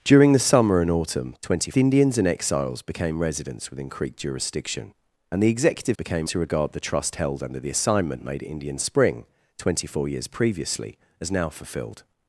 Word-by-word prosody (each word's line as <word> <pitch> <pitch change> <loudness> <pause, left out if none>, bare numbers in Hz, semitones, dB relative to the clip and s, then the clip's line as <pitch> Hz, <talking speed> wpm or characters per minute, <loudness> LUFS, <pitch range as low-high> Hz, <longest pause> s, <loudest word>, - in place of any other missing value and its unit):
During 140 +1 +9
the 135 - +7
summer 105 -6 +6
and 85 - +1
autumn 80 -7 -2
twenty - - -1
Indians 135 0 +5
and 110 - +3
Exiles 70 -7 -1
became 80 -2 -4
residents 80 -4 -4
within 70 +1 -11
Creek - - -6
jurisdiction; 65 -2 -5 0.4
and 95 +4 -1
the 110 - +6
Executive 125 - +1
became 85 -7 -4
to 90 - -1
regard 75 -2 -1
the - - -7
trust - - -2
held 70 -1 -3
under 65 0 -7
the - - -7
assignment 85 - +1
made 70 +2 -7
at - - -11
Indian 70 -2 -8
Spring, 65 - +2 0.3
twenty - - -1
four 70 -2 -3
years 65 -3 -5
previously, 115 -7 -2 0.2
as 85 +4 -5
now 90 -4 0
fulfilled. 75 - -10
80 Hz, 180 wpm, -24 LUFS, 70-105 Hz, 0.4 s, During